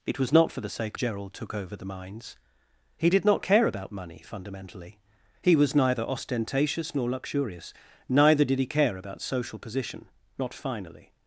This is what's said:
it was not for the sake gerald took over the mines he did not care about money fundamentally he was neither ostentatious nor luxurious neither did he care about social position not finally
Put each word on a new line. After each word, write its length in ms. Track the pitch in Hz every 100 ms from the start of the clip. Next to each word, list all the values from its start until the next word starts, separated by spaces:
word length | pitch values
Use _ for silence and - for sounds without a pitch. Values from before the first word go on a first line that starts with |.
it 120 | - 120
was 160 | 127
not 180 | 156 160
for 100 | -
the 80 | 104
sake 280 | - 110 -
gerald 380 | 120 101 98
took 200 | - 104
over 220 | 107 92 95
the 100 | 95
mines 520 | 92 92 107 - - _ _ _ _ _ _
he 120 | 170
did 140 | 190
not 180 | 202 196
care 260 | - 208 185
about 240 | 101 98
money 300 | 98 90 87
fundamentally 760 | - 101 95 95 95 98 87 - _ _ _ _
he 140 | 185 156
was 200 | 143 147
neither 260 | 127 123
ostentatious 960 | - 127 - 120 113 139 147 - 160 139
nor 140 | 120
luxurious 640 | 131 - 143 127 87 - - - _ -
neither 340 | 131 151 147
did 140 | 135 131
he 80 | 131
care 320 | 151 135 95
about 240 | 95 -
social 380 | - 127 120 107
position 460 | 117 120 120 - - _ _ -
not 160 | 127
finally 580 | - 135 113 87 85 - _